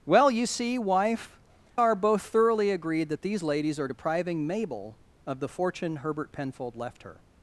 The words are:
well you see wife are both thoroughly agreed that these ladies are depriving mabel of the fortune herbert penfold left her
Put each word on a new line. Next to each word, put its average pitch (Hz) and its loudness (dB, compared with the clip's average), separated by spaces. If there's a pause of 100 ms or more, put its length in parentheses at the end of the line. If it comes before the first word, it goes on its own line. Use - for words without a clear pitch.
well 247 6
you 233 0
see 247 -2
wife 202 0 (360)
are 226 4
both 208 2
thoroughly 220 2
agreed 160 -2
that 151 -4
these 196 -2
ladies 151 0
are 139 -2
depriving 165 -2
mabel 143 -6 (260)
of 135 -6
the 139 -4
fortune 175 -4
herbert 151 -6
penfold 131 -8
left 120 -10
her 87 -18 (180)